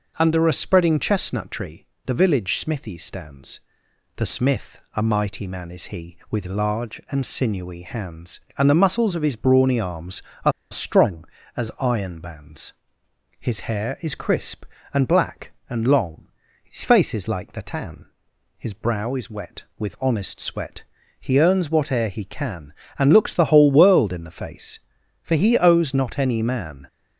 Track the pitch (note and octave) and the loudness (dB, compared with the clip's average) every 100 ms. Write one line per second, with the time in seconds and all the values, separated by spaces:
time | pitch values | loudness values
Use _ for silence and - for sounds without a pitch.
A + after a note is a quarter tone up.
0 | _ - E3 D#3+ E3 D3+ - F#3 E3+ D#3 | _ 0 2 4 2 2 4 4 4 0
1 | - G3 - A2+ - - F2+ D#2+ _ _ | 0 0 0 -2 -6 -8 -8 -10 _ _
2 | - B2 F#3+ C#3+ F#2+ - - D3+ - E2+ | -6 0 2 2 0 -4 -2 -4 -6 -6
3 | - F#2+ D2+ C#2 C2+ - _ _ _ _ | -6 -8 -12 -14 -12 -14 _ _ _ _
4 | _ - A2 - C3 B2+ - - _ - | _ -4 -2 0 0 0 -6 -20 _ -4
5 | A2 G#2 G#2 - F#2+ F#2 F2 F2+ - F#2 | 0 0 -2 -6 -8 -8 -10 -8 -8 -8
6 | E2 - - G#2+ F2+ G2 G#2+ G#2+ A#2+ - | -12 -18 -6 -6 -4 -4 -2 -4 -6 -12
7 | - C3+ C3 - A#2+ G2 F2+ F2 F#2 A#2 | -6 -4 -2 0 -2 -2 -6 -12 -10 -8
8 | F#2+ E2 E2 - _ - C#3+ D3+ F#3 - | -8 -10 -10 -10 _ 0 4 4 2 2
9 | A3+ E3 D3+ A#2+ C3 C3 C3 B2 F#2 E2+ | -2 0 -2 0 4 4 4 0 -2 -6
10 | F2 - - - - - _ - - G3+ | -8 -8 -10 -4 -4 -4 _ -2 2 4
11 | B2 E2 - _ - - A2 - B2+ A#2 | 4 0 -18 _ -12 -6 -6 -2 -2 0
12 | F#2+ E2 E2+ D#2 D2 D#2 - _ _ _ | -4 -6 -12 -14 -14 -10 -10 _ _ _
13 | _ _ _ _ - A2+ - G#2 A2 - | _ _ _ _ -4 -4 -4 -4 -4 -6
14 | D#3+ - - F#3+ - - - - - C#3 | -8 -6 -2 -2 -2 -8 -14 -20 -4 0
15 | C3 F3 C3 - - _ _ A#2+ A#2 C#3 | 2 2 0 -8 -18 _ _ -2 2 2
16 | F2+ D#2 - _ _ _ _ - - A#3 | 0 -10 -20 _ _ _ _ -8 4 4
17 | - A2 G#2 F#2+ F2+ - - D#3+ G2+ D2 | 4 -2 -4 -6 -6 -12 -8 -8 -10 -14
18 | - _ _ _ _ _ A#2 G2+ A#2+ G#2 | -20 _ _ _ _ _ -8 -4 -4 -2
19 | A2 C3+ G#2+ G#2+ F2+ - - _ G#2 - | -2 -4 -6 -10 -10 -14 -20 _ -6 -2
20 | C3 A2 G2 - - - E2+ - - _ | 0 0 -2 -4 -6 -6 -10 -12 -20 _
21 | _ _ - C3 E3+ F#3+ D3+ D#3 C#3 B2 | _ _ 0 2 4 2 0 0 0 -2
22 | A2 G#2 G2 - C#3 F2 D2 - - - | -2 -6 -10 -6 -6 -6 -14 -20 -20 0
23 | C#3 G3+ - - D#3 D3+ D3 C#3 F#3+ F3+ | 6 6 4 0 6 6 8 8 8 6
24 | G#2 F2 E2 - E2 - - - _ _ | 2 -2 -8 -10 -10 -8 -10 -12 _ _
25 | _ _ - D#3+ G#3 A#3+ F3 E3+ D3+ C3+ | _ _ -2 2 2 4 4 4 2 0
26 | B2+ - C3 A2+ A2+ B2 E2 C#2 C#2+ _ | -2 -2 0 0 -2 -2 -6 -12 -20 _
27 | _ | _